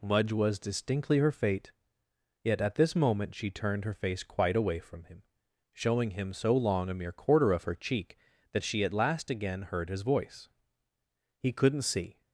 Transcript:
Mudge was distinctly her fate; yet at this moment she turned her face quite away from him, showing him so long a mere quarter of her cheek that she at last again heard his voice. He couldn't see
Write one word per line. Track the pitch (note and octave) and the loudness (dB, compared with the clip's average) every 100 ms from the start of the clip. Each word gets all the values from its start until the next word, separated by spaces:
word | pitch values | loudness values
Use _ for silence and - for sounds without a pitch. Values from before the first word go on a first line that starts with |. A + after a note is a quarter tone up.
Mudge | G2+ G#2 A2 | 2 2 2
was | G#2+ G#2+ G2+ | 2 2 0
distinctly | G2+ G2 - C#3 - D3 | -6 -8 -2 -4 2 2
her | D3+ | 2
fate; | - G#2+ G2 - _ _ _ _ _ _ _ | 2 0 0 -6 _ _ _ _ _ _ _
yet | A2+ G#2 | -2 0
at | G2+ | 0
this | - E3 | 2 2
moment | F3 C#3 G#2 G#2 | 4 2 2 -4
she | - G#2 | -6 -6
turned | - G#2 G2+ | -4 -2 -2
her | G2+ | -4
face | G2+ F#2+ F#2 | -4 -4 -4
quite | - - F2+ | -6 0 2
away | G#2 G2+ E2 | 2 0 -2
from | - E2+ | -8 -18
him, | E2 E2+ _ _ _ _ _ | -16 -20 _ _ _ _ _
showing | - A#2 A#2+ A#2 | -4 0 0 0
him | F#2+ F#2+ | -4 -6
so | F#2+ A2+ B2+ | -2 2 2
long | A2+ F#2+ F#2 | 2 0 -2
a | |
mere | F#2 F2 | -4 -6
quarter | - - D#3 B2 | -4 2 4 6
of | F2 | 2
her | - | -2
cheek | F2 - B2 - - _ _ _ | -6 -4 -4 -6 -18 _ _ _
that | G#2+ | -4
she | - A2 | -2 0
at | G2 | 0
last | G#2 B2 D#3+ - | 2 0 0 -4
again | A#2 G2+ F#2+ | -4 -4 -4
heard | G2 F2+ E2+ | -4 -4 -4
his | F#2+ | -4
voice. | G#2+ C3+ - - - _ _ _ _ _ _ _ _ _ | 0 0 -2 -16 -20 _ _ _ _ _ _ _ _ _
He | C3 | -4
couldn't | - C3+ C#3+ | 2 2 2
see | - G2 F2 _ _ | -4 -4 -6 _ _